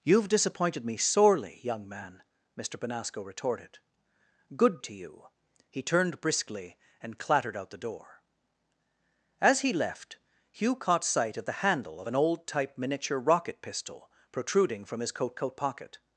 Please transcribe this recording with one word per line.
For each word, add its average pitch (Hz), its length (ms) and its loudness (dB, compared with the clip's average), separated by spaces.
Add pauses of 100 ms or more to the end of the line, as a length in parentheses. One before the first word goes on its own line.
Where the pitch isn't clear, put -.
"You've 196 260 6
disappointed 175 540 0
me 113 140 -4
sorely, 185 640 4
young 110 260 -4
man," 98 360 -14 (320)
Mister - 200 -8
Benasco 117 480 -6
retorted. 98 540 -6 (760)
"Good 185 240 4
to 113 160 -14
you." 85 360 -16 (420)
He 135 100 -6
turned 175 400 2
briskly 104 560 -4 (240)
and 113 180 -12
clattered 127 380 2
out 95 140 -8
the 101 60 -12
door. 98 440 -10 (1200)
As 262 200 6
he 269 120 0
left, 120 440 -4 (340)
Hugh 240 240 0
caught 180 300 0
sight 117 320 0
of - 80 -8
the - 200 -6
handle 104 340 0
of 95 100 -8
an 120 100 -2
old 165 300 2
type 139 300 -2
miniature 135 420 -4
rocket 156 420 2
pistol - 500 -12 (220)
protruding 120 520 0
from 117 160 -8
his 117 120 -4
coat 123 240 -4
coat - 220 -4
pocket. - 420 -6 (180)